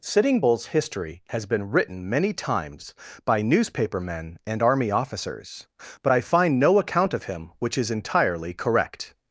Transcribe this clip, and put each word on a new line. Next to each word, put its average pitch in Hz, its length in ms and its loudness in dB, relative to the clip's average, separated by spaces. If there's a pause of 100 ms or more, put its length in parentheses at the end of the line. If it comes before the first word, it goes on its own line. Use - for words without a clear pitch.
Sitting 240 380 2
Bull's 120 280 2
history 92 640 -4
has 113 140 -4
been 101 260 -2
written 92 380 -2
many 170 240 0
times 82 640 -6 (300)
by 110 180 4
newspaper 120 560 0
men 82 480 -8
and 110 160 -2
army 123 280 4
officers, 101 760 -4 (360)
but 131 100 4
I 127 100 4
find 170 380 2
no 170 180 6
account 190 380 0
of 107 80 -6
him 85 340 -8
which 117 220 -2
is 113 100 -2
entirely 98 640 0
correct. - 600 -2 (160)